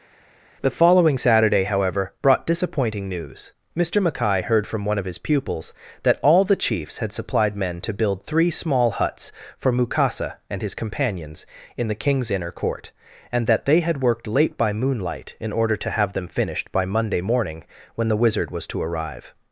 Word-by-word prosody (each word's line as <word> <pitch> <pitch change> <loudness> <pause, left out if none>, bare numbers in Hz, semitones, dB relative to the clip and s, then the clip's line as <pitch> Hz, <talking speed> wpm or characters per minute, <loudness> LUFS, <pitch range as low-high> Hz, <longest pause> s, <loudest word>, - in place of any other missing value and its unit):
The 135 - +3
following 170 -1 +5
Saturday, 110 -5 +4
however, 100 -1 -1
brought 135 -1 +4
disappointing 135 - -1
news. 90 -3 -8 0.2
Mister 175 +4 +2
Mackay 105 - +1
heard 110 +1 +1
from 105 -2 -4
one 105 0 0
of 95 - -3
his 90 -2 -4
pupils 135 - -2 0.3
that - - +3
all 170 +7 +6
the 195 0 +2
chiefs 90 -10 -1
had - - -3
supplied 105 -2 0
men 90 -3 -3
to 110 - -4
build 100 -2 -1
three 165 +2 +2
small 135 -8 +2
huts - - -2 0.2
for 130 - +1
Mukasa 125 -1 +1 0.2
and - - -5
his - - -1
companions 100 - -4 0.3
in 120 - -2
the 105 - -1
king's 130 0 0
inner 90 -3 -2
court, - - -5 0.4
and 120 -1 0
that 110 -1 +2
they 155 +5 +5
had 165 -4 -2
worked 120 -2 +1
late 135 +9 +1
by 110 -2 +2
moonlight 110 -4 -3
in 110 -1 -5
order 115 0 +1
to - - -4
have 105 -2 0
them 95 -2 -3
finished - - -3
by 95 -1 +1
Monday 110 -1 0
morning 95 -6 -2 0.3
when 115 -1 -1
the 110 -1 +2
wizard 115 -1 +2
was - - -3
to - - -4
arrive. 80 -5 -6
110 Hz, 185 wpm, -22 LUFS, 95-135 Hz, 0.4 s, all